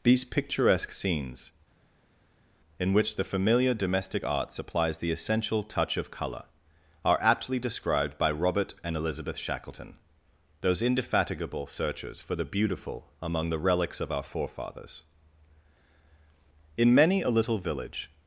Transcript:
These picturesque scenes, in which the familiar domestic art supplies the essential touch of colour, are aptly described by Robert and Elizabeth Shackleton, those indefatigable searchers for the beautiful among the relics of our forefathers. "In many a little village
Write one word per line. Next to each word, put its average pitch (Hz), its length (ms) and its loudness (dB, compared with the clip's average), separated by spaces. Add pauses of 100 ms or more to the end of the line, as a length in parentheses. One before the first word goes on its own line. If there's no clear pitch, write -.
These 127 220 6
picturesque - 640 2
scenes, 76 600 -4 (1300)
in 95 160 2
which 107 220 4
the 95 80 0
familiar 117 500 2
domestic 95 500 -2
art 69 300 -2
supplies 82 460 -2
the 85 120 0
essential 107 540 0
touch - 320 -2
of 82 160 -6
colour, 62 320 -6 (600)
are 87 160 4
aptly 120 380 2
described 76 580 -2
by 78 140 0
Robert 90 440 0 (100)
and 82 120 -2
Elizabeth 78 400 -4
Shackleton, - 580 -10 (680)
those 92 220 2
indefatigable 87 840 -2
searchers - 540 -6
for 87 160 -6
the 82 80 -2
beautiful 87 680 -4 (100)
among 82 300 -2
the 80 80 0
relics 87 400 0
of 76 140 -4
our 71 100 -2
forefathers. - 800 -8 (1700)
"In 120 180 6
many 160 280 6
a 127 100 0
little 113 280 2
village 73 540 -6 (140)